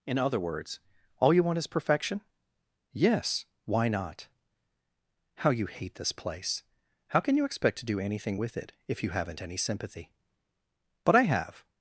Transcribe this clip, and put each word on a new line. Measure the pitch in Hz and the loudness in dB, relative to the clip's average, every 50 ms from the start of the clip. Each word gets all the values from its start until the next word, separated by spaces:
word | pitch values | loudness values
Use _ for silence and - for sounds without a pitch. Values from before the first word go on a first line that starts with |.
| _ | _
"In | - 127 | -2 0
other | 135 127 139 131 104 | 0 2 2 0 0
words, | 87 85 78 78 - - - - _ _ _ _ _ _ _ | -2 -2 -4 -6 -6 -10 -14 -14 _ _ _ _ _ _ _
all | _ 123 135 165 | _ 4 6 6
you | 180 170 | 6 4
want | 170 170 | 2 0
is | 170 156 | -2 -4
perfection?" | - - 160 - - 151 147 - - 196 208 _ _ _ _ _ _ _ _ _ _ _ _ _ _ | -2 -4 -2 2 2 0 0 0 -6 -6 -6 _ _ _ _ _ _ _ _ _ _ _ _ _ _
"Yes! | _ 104 147 226 233 - - - - - - _ _ _ _ | _ 2 4 4 4 2 0 -4 -4 -6 -8 _ _ _ _
Why | - 104 110 117 | 0 2 2 2
not?" | 117 107 98 95 82 80 - - _ _ _ _ _ _ _ _ _ _ _ _ _ _ _ _ _ _ _ _ _ _ | 2 0 -2 -4 -6 -10 -14 -20 _ _ _ _ _ _ _ _ _ _ _ _ _ _ _ _ _ _ _ _ _ _
"How | - - 156 | 0 2 2
you | 127 117 104 | 2 2 -2
hate | - - - 92 92 _ | -6 -6 -10 -10 -10 _
this | - - - | -6 -8 -8
place! | - - - 90 80 87 - - - - _ _ _ _ _ _ _ _ _ | -8 -6 -8 -8 -8 -6 -8 -8 -8 -8 _ _ _ _ _ _ _ _ _
How | _ - 165 | _ 0 0
can | - - 269 | 2 4 2
you | 294 285 | 2 0
expect | 269 - - - 117 - - | -2 -4 0 0 0 0 0
to | 117 | -4
do | 113 104 95 | -2 -2 -2
anything | 95 101 104 104 - 110 98 | 0 -2 -4 -4 -4 -4 -2
with | 95 113 117 - | -2 -4 -4 -6
it | - 85 - _ _ _ | -8 -10 -10 _ _ _
if | - 123 - - | -8 -6 -4 -4
you | 95 | -4
haven't | 85 92 85 87 80 - | -2 -4 -4 -4 -8 -10
any | 95 85 90 | -10 -8 -6
sympathy?" | 92 - - 107 95 - 104 - - 82 _ _ _ _ _ _ _ _ _ _ _ _ _ _ _ _ _ _ _ _ | -6 -4 -4 -4 -4 -6 -10 -10 -14 -16 _ _ _ _ _ _ _ _ _ _ _ _ _ _ _ _ _ _ _ _
"But | - 185 | 6 6
I | 240 262 | 8 6
have! | 185 127 90 82 - - - _ _ _ _ | 6 2 0 0 -4 -12 -20 _ _ _ _